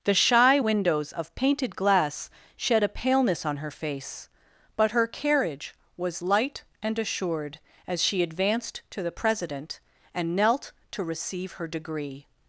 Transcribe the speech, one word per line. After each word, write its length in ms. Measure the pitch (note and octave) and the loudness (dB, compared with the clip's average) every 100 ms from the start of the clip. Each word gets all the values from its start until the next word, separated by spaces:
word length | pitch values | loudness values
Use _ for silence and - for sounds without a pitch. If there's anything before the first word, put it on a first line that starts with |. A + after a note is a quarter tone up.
The 100 | - | 2
shy 440 | G3 - A#3+ B3+ C#4+ | 2 4 6 6 6
windows 540 | A3 G#3+ F3+ D3+ D3 | 4 2 2 2 0
of 220 | - D#3+ | -6 -8
painted 400 | - C4+ C#4 B3 | -2 0 2 -2
glass 560 | - G3 F#3+ D3 - - - - | 0 4 4 2 -4 -14 -18 -20
shed 280 | - - A3 | -8 2 2
a 60 | G#3 | 2
paleness 560 | - B3+ C4+ B3 E3 | 0 2 2 2 0
on 120 | D#3 C#3+ | -2 -4
her 140 | D3+ | -6
face, 580 | - D3+ C#3 - - - _ _ _ _ - | -6 -4 -4 -8 -16 -18 _ _ _ _ 0
but 160 | G#3+ | 2
her 160 | A#3 A3+ | 2 0
carriage 680 | - D4 D4 F#3+ C#3+ - - _ - | -2 2 2 2 -4 -12 -16 _ -4
was 260 | F3 E3 | -4 -2
light 420 | F3+ G3+ C4+ - _ _ | 2 2 2 -6 _ _
and 160 | A3 A3 | -4 -2
assured 600 | G#3+ - F3+ D#3+ D3 D3 _ _ - | -4 -4 -2 -2 -6 -12 _ _ -6
as 160 | F3 | -2
she 180 | - F#3+ | 0 0
advanced 600 | F3 D#3+ G3 A3+ - - _ | -2 0 0 0 -4 -14 _
to 100 | - | -6
the 80 | E3+ | -6
President 680 | E3+ A3+ G#3+ E3 C#3 D#3 - _ _ _ | -2 -2 -2 -4 -6 -8 -14 _ _ _
and 220 | F3 E3 | -4 -2
knelt 380 | F3+ G#3+ B3+ - _ _ | 2 4 2 -4 _ _
to 120 | - | -6
receive 500 | E3 D#3+ - F3+ F#3 | -4 -6 -6 -6 -8
her 140 | - E3 | -8 -6
degree. 600 | D#3+ D#3+ D#3 C#3+ C3+ - _ | -6 -6 -6 -6 -10 -16 _